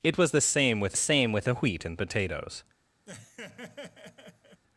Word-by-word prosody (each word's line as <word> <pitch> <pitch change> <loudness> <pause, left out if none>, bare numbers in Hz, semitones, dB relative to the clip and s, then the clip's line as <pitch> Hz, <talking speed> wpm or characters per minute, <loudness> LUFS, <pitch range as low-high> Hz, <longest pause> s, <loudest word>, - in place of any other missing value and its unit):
It 165 +2 +1
was 175 -3 +3
the 150 -2 +2
same 130 -7 +3
with 100 -1 -4
same 135 -7 +3
with 105 -1 -3
the 125 - 0
wheat 120 - -3
and 85 0 -10
potatoes. 95 +1 -6
120 Hz, 140 wpm, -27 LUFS, 100-145 Hz, -, was